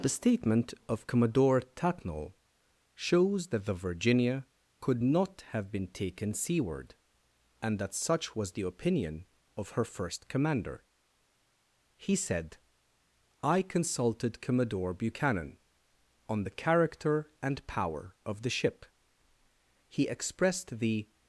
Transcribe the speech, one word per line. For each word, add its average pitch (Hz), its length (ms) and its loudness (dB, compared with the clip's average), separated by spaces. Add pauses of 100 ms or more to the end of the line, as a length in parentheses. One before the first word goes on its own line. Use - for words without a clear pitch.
The 131 80 0
statement 117 640 2 (160)
of 117 160 -4
Commodore 127 560 4
Tatnall 95 720 -6 (640)
shows 185 540 2
that 104 180 -2
the 104 80 0
Virginia 120 720 2 (320)
could 123 240 0
not 165 500 2
have 101 220 -4
been 95 160 -2
taken 104 440 -4
seaward, 90 640 -4 (680)
and 107 180 -2
that 98 140 -4
such - 400 -2
was 104 200 -4
the 110 80 -6
opinion 90 640 -2 (320)
of 107 140 -8
her 120 120 0
first - 460 -8
commander. 131 560 -2 (1120)
He - 180 0
said: 85 440 -4 (840)
"I 170 180 2
consulted 131 800 0
Commodore 110 520 0
Buchanan 101 640 -2 (720)
on 107 160 -2
the 95 80 -4
character 156 800 0 (100)
and 135 240 -4
power 90 500 -4 (100)
of 107 160 -6
the 120 80 -2
ship. - 360 -2 (1000)
He - 220 0
expressed - 720 -2
the 110 280 0 (220)